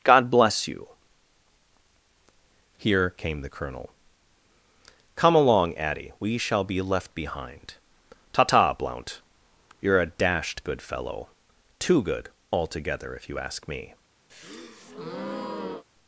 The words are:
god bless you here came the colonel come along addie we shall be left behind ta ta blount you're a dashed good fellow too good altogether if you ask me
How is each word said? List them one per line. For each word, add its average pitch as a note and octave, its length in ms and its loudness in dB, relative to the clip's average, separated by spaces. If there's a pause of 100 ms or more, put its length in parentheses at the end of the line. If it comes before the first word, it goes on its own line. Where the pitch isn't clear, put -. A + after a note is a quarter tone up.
god B2+ 280 6
bless A#2 360 4
you - 220 -12 (1900)
here F#2+ 360 2
came D2+ 300 -6
the C#2 100 -10
colonel - 420 -10 (1200)
come E3+ 200 4
along A2 400 6
addie D2+ 440 -6
we A2+ 200 -2
shall G#2 240 -2
be F#2+ 180 -2
left F#2+ 320 -2
behind C#2 640 -12 (580)
ta C3 100 6
ta G2 300 6
blount B1 480 -8 (580)
you're F#2+ 220 4
a E2 80 -2
dashed F2 540 -2
good C#2 180 -8
fellow - 480 -8 (480)
too F3 240 2
good D2 300 -4 (200)
altogether D2+ 640 -4
if - 160 -14
you C#2+ 80 -8
ask C2 300 -10
me C#2 280 -10 (2250)